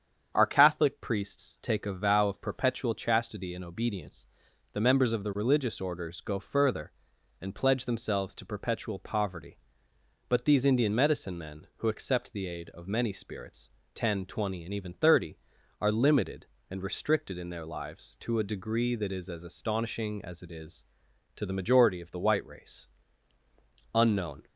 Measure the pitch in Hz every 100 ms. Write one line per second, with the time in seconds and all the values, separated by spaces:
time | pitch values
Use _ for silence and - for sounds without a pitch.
0 | _ _ _ - 107 - 151 - 147 -
1 | - 107 98 - - - - 110 104 92
2 | 101 104 104 95 - - 131 - 120 110
3 | - 113 - 101 92 90 87 95 117 98
4 | 73 - - _ _ _ _ 104 117 135
5 | 123 113 101 101 113 147 131 - 92 87
6 | 82 - - 98 - 143 143 90 76 _
7 | _ _ _ _ 95 - 135 131 - 117
8 | - 101 95 - - 104 - 113 - 98
9 | - 107 104 87 71 - _ _ _ _
10 | _ _ _ 120 - 139 139 127 107 110
11 | 147 147 - 87 78 76 - _ 113 -
12 | - 127 - 104 92 85 85 - 87 110
13 | 117 95 - 69 60 - - _ _ -
14 | 113 101 95 - 101 92 85 101 90 -
15 | 160 147 82 - _ _ _ _ 107 110
16 | 139 147 80 67 - _ _ 95 92 -
17 | - 151 - 90 87 87 80 78 73 78
18 | - - - 113 104 104 104 113 120 117
19 | 98 95 87 85 85 - - 110 113 -
20 | 110 104 - 87 87 82 80 - _ _
21 | _ _ _ - 95 95 92 127 113 90
22 | 82 90 101 107 67 73 - - - _
23 | _ _ _ _ _ _ _ _ _ 113
24 | 117 101 85 73 _